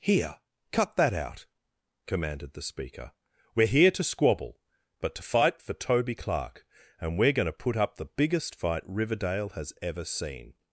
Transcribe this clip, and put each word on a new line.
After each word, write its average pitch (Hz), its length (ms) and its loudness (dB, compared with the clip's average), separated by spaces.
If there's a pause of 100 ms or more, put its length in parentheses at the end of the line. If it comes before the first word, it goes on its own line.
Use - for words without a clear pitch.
"Here, 110 360 2 (320)
cut - 240 0
that 143 180 4
out!" 76 320 -6 (600)
commanded 76 480 -4
the 73 80 -12
speaker. - 480 -10 (420)
"We're 113 140 4
here 151 240 8
to 185 120 -4
squabble, 101 560 0 (400)
but - 140 -4
to - 80 -12
fight 147 420 2
for - 120 -8
Toby 123 420 0
Clark, 73 500 -6 (360)
and 82 180 -2
we're 131 140 4
going 113 140 0
to 78 60 -2
put 120 220 -4
up 107 220 0
the 82 80 -6
biggest 156 500 -2
fight 82 320 -2
Riverdale 104 640 -2
has - 220 -8 (100)
ever 85 220 -4
seen. 64 500 -8 (180)